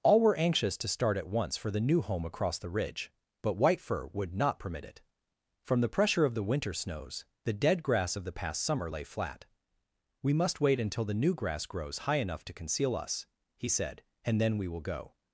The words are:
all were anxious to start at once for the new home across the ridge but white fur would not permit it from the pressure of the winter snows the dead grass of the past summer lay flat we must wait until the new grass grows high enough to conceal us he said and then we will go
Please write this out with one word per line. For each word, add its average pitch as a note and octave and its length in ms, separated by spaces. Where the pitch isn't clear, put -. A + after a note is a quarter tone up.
all G3 160
were A3 160
anxious D3 420
to - 100
start A2 280
at F#2+ 120
once G2 300
for - 120
the G#2 120
new C#3+ 200
home F#2 240
across E2+ 320
the F2+ 140
ridge F2+ 400
but G2 140
white D#3 220
fur C#2 280
would F#2 260
not B2+ 240
permit D#2+ 260
it - 200
from B2 200
the A#2 80
pressure F#3+ 360
of B2 80
the A2 100
winter G#2+ 300
snows D2 520
the A#2 100
dead D3+ 300
grass G2+ 320
of G2 80
the F2 80
past D#2+ 320
summer A2 260
lay D#2 160
flat D2+ 400
we C#3 100
must E3 300
wait C#3 180
until A2 240
the G#2 160
new E3 160
grass E2 300
grows D2+ 420
high D3 80
enough F#2 300
to - 100
conceal A2+ 400
us - 320
he B2 100
said - 340
and A2 160
then A2 180
we F#2 120
will E2+ 100
go D#2 360